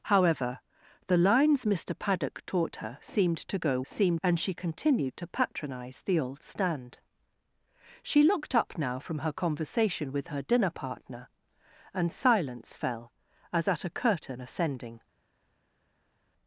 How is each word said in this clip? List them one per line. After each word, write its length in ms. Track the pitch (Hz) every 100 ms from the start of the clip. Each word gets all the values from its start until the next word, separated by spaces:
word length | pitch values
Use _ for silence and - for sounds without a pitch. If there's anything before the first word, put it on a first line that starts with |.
However, 560 | - 196 180 156 123 123 _ _ - _ -
the 100 | 180
lines 480 | 180 247 302 285
Mister 280 | 214 196 -
Paddock 520 | 165 - 185 135 -
taught 320 | - 180 165 -
her 200 | 110 131
seemed 360 | - - 175 165
to 220 | - 190
go 220 | 156 127
seemed, 360 | 131 - 185 165
and 160 | 180 170
she 140 | -
continued 640 | 175 170 - 302 240 135 -
to 100 | 165
patronize 760 | - - - 143 127 123 -
the 180 | - 170
old 240 | 127 139
stand. 560 | - - 185 147 123 - _ _ _ _ _ _ _ _ - -
She 200 | - 294
looked 320 | 294 370 -
up 220 | 247 - -
now 220 | 131 127
from 200 | - 156
her 140 | 151
conversation 760 | - 175 147 156 - 220 - 135
with 160 | 143 139
her 140 | 143
dinner 300 | 135 240 190
partner, 580 | - 131 127 - 123 123 _ _ _ _ _ -
and 180 | 196 170
silence 640 | - 254 220 139 123 -
fell 360 | - 139 113 120 _ _ _ _
as 140 | 165 -
at 180 | 165
a 40 | 170
curtain 520 | - 247 180 - 127
ascending. 600 | 123 - 165 127 120 117 _ _ _ _ _ _ _ _ _ _ _ _ _ _